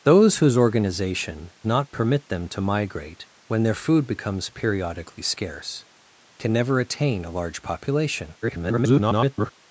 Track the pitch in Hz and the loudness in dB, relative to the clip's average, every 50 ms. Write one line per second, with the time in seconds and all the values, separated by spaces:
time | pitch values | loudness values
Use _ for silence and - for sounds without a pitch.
0 | _ 143 160 196 220 214 - - 160 143 117 123 120 117 104 117 104 95 87 85 | _ 8 8 8 8 6 6 4 4 4 6 6 4 4 4 2 0 0 0 -2
1 | 98 92 92 - - - 80 76 80 85 _ _ - 110 113 135 143 - - - | -4 -2 -2 -4 -6 -8 -10 -12 -14 -18 _ _ -2 0 0 0 0 -2 -4 -2
2 | 117 117 139 143 - _ 95 87 87 87 - - 98 101 101 104 104 92 - 85 | 0 0 0 0 -2 _ -6 -6 -6 -8 -6 -4 -2 -2 0 -2 -2 -4 -6 -10
3 | 73 78 85 - - _ _ _ _ _ 117 110 113 113 104 - - - 160 160 | -10 -10 -16 -18 -20 _ _ _ _ _ 0 0 2 0 0 -2 0 2 2 2
4 | 135 117 104 - - 107 98 95 - - _ - - 113 101 95 90 82 82 85 | 2 0 -6 -6 -4 -6 -4 -4 -6 -8 _ -4 -2 -2 -2 -2 -4 -6 -8 -10
5 | - - - - - - - - 104 85 71 71 - - - - - _ _ _ | -12 -14 -16 -8 -6 -6 -6 -6 -8 -8 -8 -12 -14 -14 -16 -16 -18 _ _ _
6 | _ _ _ _ _ _ _ - - 113 113 117 120 127 135 127 120 - - - | _ _ _ _ _ _ _ -6 -2 0 2 2 2 2 0 0 0 -2 -4 -2
7 | 147 143 117 92 85 85 82 90 87 87 82 - - - 82 - - - 139 151 | -2 -2 -2 -2 -6 -6 -6 -6 -6 -6 -8 -10 -8 -8 -8 -6 -4 -2 -2 -2
8 | 156 143 - - - 73 - _ - 110 - 87 85 90 117 120 120 117 131 139 | -2 -2 -4 -8 -10 -12 -12 _ -6 -6 -4 -4 -4 -2 0 0 4 4 4 4
9 | 104 110 113 107 123 135 - - 107 - _ _ _ _ | 4 2 2 2 2 0 0 -2 -4 -4 _ _ _ _